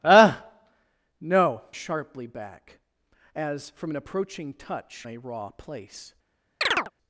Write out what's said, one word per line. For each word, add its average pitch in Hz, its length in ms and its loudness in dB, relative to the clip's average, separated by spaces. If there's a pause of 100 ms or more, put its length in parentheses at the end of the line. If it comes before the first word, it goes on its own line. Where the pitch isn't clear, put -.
"Ah, 190 440 8 (720)
no!" 165 520 2
sharply 135 560 -10
back, 104 520 -14 (560)
as 147 360 -6
from - 200 -10
an 151 40 -6
approaching 165 580 -8
touch - 540 -12
a 117 100 -12
raw 117 340 -10
place. - 640 -16 (960)